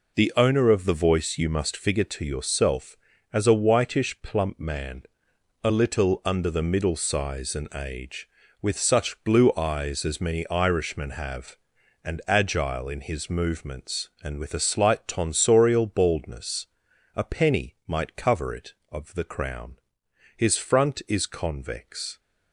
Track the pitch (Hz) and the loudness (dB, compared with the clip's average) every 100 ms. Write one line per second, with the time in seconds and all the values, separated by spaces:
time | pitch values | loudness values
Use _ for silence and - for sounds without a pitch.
0 | _ - 110 - 127 139 120 104 92 82 | _ 2 4 6 4 6 6 4 2 2
1 | 85 82 - - 80 78 76 - - 101 | 4 4 0 -2 -2 -2 -4 -4 -2 0
2 | 95 - 73 67 - - 101 67 - - | -2 -4 -6 -6 -4 0 2 0 -8 -20
3 | _ _ _ 110 107 110 107 113 123 139 | _ _ _ 0 4 4 6 4 2 0
4 | - - - 107 95 - 78 73 67 65 | -2 -6 -4 -2 -2 -4 -8 -6 -8 -12
5 | - _ _ _ _ _ 113 110 120 - | -18 _ _ _ _ _ 0 2 2 4
6 | 95 92 92 92 87 80 82 95 95 80 | 2 2 0 -2 0 0 0 2 0 -2
7 | - 76 69 67 65 76 73 73 67 64 | -4 -4 -4 -6 -8 -8 -8 -8 -8 -10
8 | 64 - - _ _ _ 104 - - 123 | -12 -16 -18 _ _ _ -4 -2 2 2
9 | - - - 113 123 - 80 73 73 69 | 0 -6 2 6 6 4 -2 -2 -4 -4
10 | 80 76 85 82 82 87 92 85 - - | -6 -4 -4 -4 -2 0 2 0 -2 -8
11 | 71 64 69 65 - - _ _ _ _ | -10 -8 -8 -10 -14 -20 _ _ _ _
12 | 78 80 - 104 98 87 69 64 65 71 | -8 -8 0 0 2 -2 -2 -4 -6 -8
13 | - 78 - 87 85 82 69 65 - - | -8 -8 -4 -2 -2 -2 -8 -14 -10 -10
14 | - _ 73 73 76 85 - - 104 113 | -10 _ -10 -8 -8 -4 -4 2 2 2
15 | - - 82 80 - 113 117 117 110 - | -4 -4 -2 0 6 6 6 4 0 2
16 | 90 80 - 57 - - - _ _ _ | 2 2 -4 -14 -10 -10 -10 _ _ _
17 | _ - - - 160 107 64 _ - 80 | _ -8 -6 0 2 2 -4 _ -6 -4
18 | 80 - - 95 64 58 - _ _ 78 | -4 -2 0 0 -2 -8 -14 _ _ -12
19 | 73 87 82 - 67 62 58 - _ _ | -8 -8 -6 -6 -6 -8 -14 -18 _ _
20 | _ _ _ _ 113 - - 131 143 - | _ _ _ _ 0 0 2 4 4 -2
21 | - 104 - - 85 69 67 58 _ - | -4 -4 -4 -4 -6 -6 -8 -12 _ -14
22 | - - _ _ _ | -14 -14 _ _ _